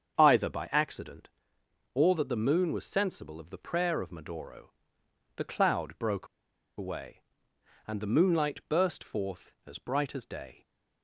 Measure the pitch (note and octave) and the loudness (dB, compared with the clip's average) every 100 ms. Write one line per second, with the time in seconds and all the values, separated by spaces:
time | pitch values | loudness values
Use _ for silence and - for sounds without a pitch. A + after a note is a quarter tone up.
0 | _ - D3+ A#2+ E2 C#2+ D#2+ D3 D3+ - | _ 6 8 8 2 -4 0 0 0 -6
1 | D2 D2+ - _ _ _ _ _ _ B2+ | -10 -14 -20 _ _ _ _ _ _ 2
2 | E3+ E3+ C3 A#2 A#2 E3 F3+ G#2+ - G3 | 2 2 0 0 2 2 2 -2 -2 0
3 | G3+ - D2 D#2+ E2 - - E3+ F3 D3 | 0 -4 -10 -12 -10 -12 -4 -2 0 -2
4 | F2+ E2 D#2 E2 C#2 A#1 A#1 _ _ _ | -4 -8 -8 -8 -8 -14 -18 _ _ _
5 | _ _ _ - D3+ - F#3+ G2+ D#2 - | _ _ _ -10 -8 0 2 2 -2 -2
6 | A2+ G2+ - _ _ _ _ - F#2 D#2+ | -2 -2 -4 _ _ _ _ -8 -6 -6
7 | C2+ - _ _ _ _ _ - - G#2+ | -8 -16 _ _ _ _ _ -16 -6 -4
8 | G2+ B2+ F#3 E3 D3 - _ E3 F#3 - | 2 4 4 4 0 -4 _ 2 2 -2
9 | - G#2+ G2 F2+ - _ - C#2+ - C#3 | -6 -4 -4 -6 -14 _ -16 -12 -2 -2
10 | C#3+ C3+ - D#2+ C2+ - _ _ _ _ | -2 -6 -8 -10 -10 -16 _ _ _ _